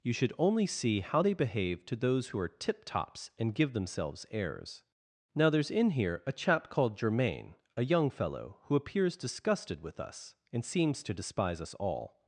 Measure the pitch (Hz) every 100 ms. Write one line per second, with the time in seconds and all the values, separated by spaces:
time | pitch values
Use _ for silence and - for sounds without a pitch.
0 | 123 117 127 - 175 220 196 - 117 104
1 | 95 151 196 190 131 104 90 87 - 113
2 | 127 131 120 104 87 _ - - - 98
3 | - - - - 113 107 151 117 92 -
4 | 78 78 - 110 90 50 50 - _ _
5 | _ _ _ 147 156 151 147 214 233 135
6 | 92 85 - - - 160 - - 123 104
7 | 113 110 123 67 52 - _ - 127 170
8 | 143 - 87 67 58 - - 143 - 202
9 | 180 - 123 - - 202 - 80 78 -
10 | 64 - - _ _ 120 - 180 156 139
11 | - 87 85 - 92 82 82 - 98 67
12 | 57 _